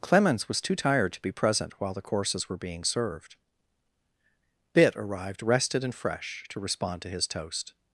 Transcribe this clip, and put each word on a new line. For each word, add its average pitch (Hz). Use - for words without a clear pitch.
Clemens 175
was -
too -
tired 139
to -
be 95
present -
while 95
the 95
courses 98
were 92
being 87
served, 98
bit 160
arrived 98
rested 127
and 127
fresh -
to -
respond 90
to 90
his 90
toast. -